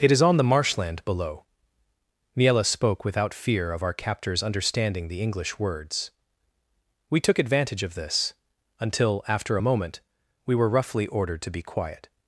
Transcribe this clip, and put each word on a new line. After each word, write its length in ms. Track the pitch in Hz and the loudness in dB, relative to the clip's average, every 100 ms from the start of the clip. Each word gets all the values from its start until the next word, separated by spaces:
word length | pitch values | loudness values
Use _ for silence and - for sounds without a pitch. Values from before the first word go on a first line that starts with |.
It 100 | 139 | 6
is 120 | 135 | 6
on 140 | 165 170 | 6 6
the 60 | |
marshland 640 | 127 135 139 - 87 85 | 6 4 2 -2 -4 -4
below." 400 | - 90 82 76 _ _ _ _ _ _ _ _ _ | -4 -2 -4 -8 _ _ _ _ _ _ _ _ _
Miela 300 | - 127 120 | 2 4 4
spoke 400 | 104 - 113 98 | 2 2 0 2
without 300 | 104 104 104 | -2 -2 -4
fear 360 | - - 104 85 | -4 -2 0 -2
of 120 | 82 | -2
our 100 | 90 | -4
captors 480 | - - 104 - 90 | -4 -6 -6 -4 -4
understanding 680 | 104 101 - 120 110 92 82 | -2 -2 -2 -2 -2 -2 -6
the 140 | 90 | -4
English 380 | 110 98 82 - | -4 -4 -8 -4
words. 500 | 101 80 76 - - _ _ _ _ _ _ _ _ _ _ | -6 -6 -8 -8 -8 _ _ _ _ _ _ _ _ _ _
We 100 | 160 | 0
took 160 | - 190 | 2 2
advantage 460 | 127 139 139 98 | 2 0 0 -4
of 100 | 92 | -6
this 400 | 85 76 - - _ _ _ _ _ | -6 -4 -2 -4 _ _ _ _ _
until 440 | 110 - 113 101 - | -6 0 2 0 -2
after 300 | 107 - | -4 0
a 40 | 101 | 0
moment 400 | 113 123 85 - _ _ _ _ - | 2 0 -2 -10 _ _ _ _ -2
we 80 | |
were 140 | 120 113 | 2 4
roughly 400 | 127 127 113 104 | 2 0 -4 -2
ordered 320 | 107 90 82 | -2 -2 -4
to 100 | - | -6
be 120 | 85 | -8
quiet. 460 | - - 82 76 - _ | -6 -6 -6 -10 -20 _